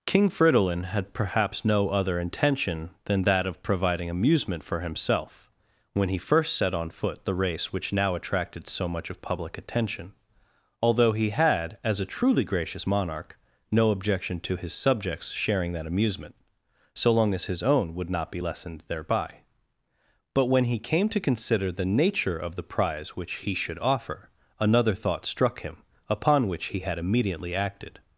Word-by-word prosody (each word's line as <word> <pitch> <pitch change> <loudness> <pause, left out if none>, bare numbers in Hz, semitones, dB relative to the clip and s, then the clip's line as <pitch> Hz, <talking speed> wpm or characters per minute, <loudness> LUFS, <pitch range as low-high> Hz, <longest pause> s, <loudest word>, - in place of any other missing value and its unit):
King 200 +1 +5
Fridolin 95 - +4
had 100 +1 -4
perhaps 105 0 -1
no 105 -2 +3
other 95 -3 0
intention 85 - 0
than 100 -2 +1
that 95 0 +3
of 90 -1 -6
providing 90 -3 0
amusement 95 - +2
for 85 - -4
himself, 85 -2 -1 0.4
when 100 -2 +1
he 95 - -1
first 160 - +3
set 95 - +2
on 85 -1 -2
foot - - -5
the 95 - -1
race 90 -3 -1
which - - -4
now 100 -2 +2
attracted 85 - -4
so 90 - -1
much 85 -1 -5
of - - -11
public - - -5
attention, 105 -5 -4 0.7
although 115 0 +5
he 110 0 0
had, 110 - +2
as 105 -2 +1
a 95 - -2
truly 250 - +2
gracious 90 0 -3
monarch, 95 -6 -2 0.3
no 110 0 +5
objection 95 -3 -1
to 90 +2 -3
his 90 -2 -4
subjects 105 - +1
sharing 95 -5 0
that 80 -1 -6
amusement, 100 +4 -2 0.6
so 120 - +4
long 110 -4 +4
as 90 - -2
his 90 -3 -3
own 125 - +2
would 90 0 -6
not 80 -3 -3
be 90 - -6
lessened 85 -2 -5
thereby. 80 -2 -3 0.9
But 135 -1 +4
when 130 0 +4
he 120 -2 -1
came 160 - +1
to 210 - 0
consider 115 - +1
the 95 +1 -4
nature 115 - +2
of 85 +1 -7
the - - -6
prize - - -3
which - - -6
he 100 - -4
should 85 -2 -3
offer, 130 0 -1 0.3
another 110 -1 +4
thought - - -3
struck - - +1
him, - - -11 0.3
upon 130 +3 +3
which 85 -3 -4
he 95 - -4
had 95 -2 -4
immediately 90 -2 -1
acted. 100 0 -4
95 Hz, 175 wpm, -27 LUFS, 90-115 Hz, 0.9 s, King